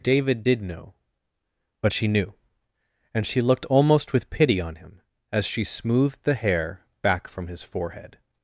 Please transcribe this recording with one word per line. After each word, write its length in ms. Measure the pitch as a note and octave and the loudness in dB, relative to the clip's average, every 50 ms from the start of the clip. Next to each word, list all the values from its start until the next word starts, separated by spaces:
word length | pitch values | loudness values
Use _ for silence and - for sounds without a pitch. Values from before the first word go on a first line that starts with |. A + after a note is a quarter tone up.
| - | 0
David 400 | B2 C3+ C#3 C3+ C3+ B2+ A#2 | 2 0 2 2 0 -2 0
did 220 | G#2+ B2 B2+ A2+ | 2 0 0 0
know; 320 | G2+ F2+ E2+ F2 - G2+ _ _ _ _ _ _ _ _ _ _ _ _ _ _ _ _ _ _ | -2 -8 -10 -10 -14 -20 _ _ _ _ _ _ _ _ _ _ _ _ _ _ _ _ _ _
but 120 | - G#2 | -2 -2
she 160 | - - A2+ | 0 0 0
knew, 280 | G#2+ G#2 G#2 F#2 G2+ - _ _ _ _ _ _ _ _ _ _ _ _ _ _ _ - | 2 2 2 0 -2 -8 _ _ _ _ _ _ _ _ _ _ _ _ _ _ _ -4
and 120 | A2+ G#2 | -4 -4
she 140 | - - B2+ | 0 -2 0
looked 240 | A#2 A#2+ B2+ - - | 2 2 2 0 0
almost 460 | - C3+ C3+ D3 D3+ D3+ D3 - - | 2 4 4 6 6 4 4 2 0
with 180 | - B2 - _ | -2 -2 -2 _
pity 300 | - - D#3 C3+ G#2 F#2 | 0 0 2 2 2 0
on 160 | E2+ E2 D#2+ | -2 -6 -10
him 240 | - - D#2+ - - _ _ _ _ _ _ | -14 -18 -20 -20 -20 _ _ _ _ _ _
as 120 | - A2 G2+ | -2 -2 -2
she 200 | - - A2+ G2+ | -2 -4 -6 -6
smoothed 580 | - - - - A2+ A#2 B2+ C#3 C#3+ - _ | -6 -8 -6 -2 0 2 2 2 0 -2 _
the 120 | _ D3 | _ -2
hair 520 | C#3 A#2 - G#2 F2+ E2+ D#2+ D#2+ F#2+ - _ _ _ _ | -2 0 0 0 0 0 -2 -4 -8 -14 _ _ _ _
back 240 | - G2+ F#2 F2+ - | 0 0 0 0 -4
from 200 | - - - F2 | -12 -12 -10 -10
his 160 | F2 F2 E2+ | -10 -10 -14
forehead. 560 | - - - F#2+ F2 E2 - E2+ D#2+ - - _ _ _ _ _ | -16 -10 -6 -6 -6 -6 -8 -14 -20 -20 -20 _ _ _ _ _